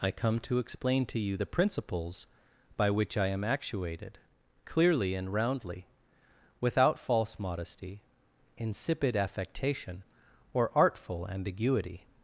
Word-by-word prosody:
I 95 - +2
come 115 +3 0
to 125 +2 -1
explain 130 +2 +1
to 115 - -3
you 100 -2 -1
the - - -2
principles 90 - -1 0.5
by 105 -1 +4
which 105 +1 +1
I 95 - +3
am 95 +1 -2
actuated, 100 - -3 0.5
clearly 160 - +4
and 95 0 -4
roundly; 105 -5 -2 0.7
without 130 +4 +5
false 115 -2 0
modesty, 95 +1 -6 0.5
insipid 120 +3 0
affectation, 100 +1 -2 0.5
or - - +2
artful 90 +1 +3
ambiguity. 95 0 -2
105 Hz, 120 wpm, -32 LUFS, 95-125 Hz, 0.7 s, without